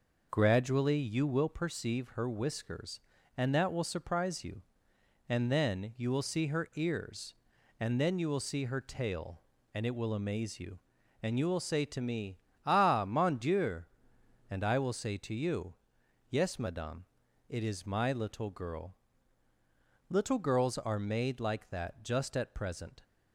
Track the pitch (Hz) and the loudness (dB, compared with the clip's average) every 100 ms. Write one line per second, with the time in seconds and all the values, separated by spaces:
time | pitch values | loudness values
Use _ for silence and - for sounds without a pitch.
0 | _ _ _ - 107 120 127 135 139 147 | _ _ _ 6 8 8 6 2 4 2
1 | 123 113 147 127 156 - 170 - 117 120 | 2 0 2 2 2 0 -6 -2 -2 -2
2 | 120 - 123 107 135 - - 82 - - | -4 -4 -4 0 -2 -4 -10 -10 -10 -14
3 | _ _ _ - 127 143 185 170 165 175 | _ _ _ -2 2 2 2 0 -2 -4
4 | - 175 185 165 90 92 - _ _ _ | -2 -2 0 -4 -8 -12 -18 _ _ _
5 | _ _ - 120 120 143 139 92 104 117 | _ _ -2 0 2 4 2 0 -6 -4
6 | 120 135 - 165 156 160 160 - 165 123 | 0 0 0 -2 0 -2 -4 -2 -2 -2
7 | - - - - _ _ _ _ 113 123 | -6 -12 -14 -16 _ _ _ _ 0 4
8 | 156 185 165 143 - 143 127 131 - - | 2 2 0 0 -2 -4 -2 -4 -6 -4
9 | 117 85 82 87 _ _ _ 107 117 120 | -2 -2 -6 -14 _ _ _ -2 -2 0
10 | 113 107 101 104 110 - 90 92 _ _ | 0 0 0 0 -2 -6 -10 -12 _ _
11 | _ _ 110 120 160 180 - 156 143 - | _ _ -2 0 2 0 0 0 0 -4
12 | 120 117 98 90 _ _ - 185 190 123 | -2 -2 -4 -10 _ _ 2 6 6 4
13 | 98 127 180 131 127 196 143 82 85 _ | 2 2 2 2 0 2 0 -4 -10 _
14 | _ _ _ _ - 95 104 127 131 117 | _ _ _ _ -6 -2 2 2 0 -2
15 | 113 101 - 110 165 123 87 - _ _ | -4 -4 -4 -4 -2 -2 -4 -14 _ _
16 | _ _ _ 127 180 - 107 85 78 82 | _ _ _ 0 0 0 -4 -4 -8 -10
17 | 92 _ _ _ _ 120 110 95 104 101 | -16 _ _ _ _ -2 -2 -2 -4 0
18 | 123 127 107 - 107 - 87 80 82 - | 0 0 -4 -4 -8 -6 -6 -6 -10 -16
19 | _ _ _ _ _ _ _ _ _ _ | _ _ _ _ _ _ _ _ _ _
20 | _ 185 208 262 156 127 127 - 113 107 | _ -2 2 0 4 4 4 0 -2 0
21 | 101 110 127 123 113 110 - 90 85 - | 0 0 0 0 -2 -2 -4 -6 -6 -8
22 | 107 123 135 131 113 - 98 85 85 - | -2 -2 0 -4 -4 -4 -4 -4 -10 -14
23 | _ _ _ | _ _ _